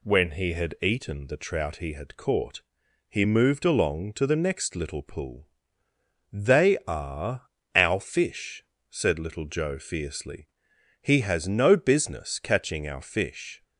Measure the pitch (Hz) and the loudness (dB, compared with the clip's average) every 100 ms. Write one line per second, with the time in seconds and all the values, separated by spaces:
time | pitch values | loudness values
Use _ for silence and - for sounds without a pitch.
0 | 104 98 85 76 90 82 85 - 92 117 | 4 4 4 0 -2 0 -4 0 0 0
1 | - 71 67 73 - 82 76 - 82 71 | -4 -8 -8 -10 -4 -4 -4 -4 -8 -8
2 | 71 - - 110 - - _ _ _ _ | -12 -8 -2 0 -2 -12 _ _ _ _
3 | _ 104 101 110 127 143 180 135 78 76 | _ 0 2 4 4 4 2 4 2 0
4 | 101 - 139 156 180 180 - 90 78 76 | -8 -2 0 2 0 -2 -6 -4 -6 -6
5 | - - 67 62 - _ _ _ _ _ | -8 -8 -8 -12 -20 _ _ _ _ _
6 | _ _ _ 104 104 135 190 196 - 80 | _ _ _ -6 4 6 6 2 -2 -6
7 | 71 69 95 127 _ _ _ - 87 95 | -6 -6 -6 -6 _ _ _ 2 4 2
8 | - - 165 - - - _ _ _ - | 0 0 0 -4 -12 -14 _ _ _ -2
9 | 101 80 80 85 76 85 76 69 - 85 | 0 0 -4 -8 -6 -4 -4 -6 -8 -6
10 | 71 - - 80 - _ _ _ _ _ | -6 -8 -12 -14 -16 _ _ _ _ _
11 | - 143 101 85 85 107 143 196 131 143 | 2 2 2 -2 0 2 6 6 6 2
12 | - 67 - - - 104 - 80 73 69 | 0 -8 -10 -10 0 0 0 -6 -6 -8
13 | - 110 80 - - - _ | -6 -4 -4 -6 -14 -16 _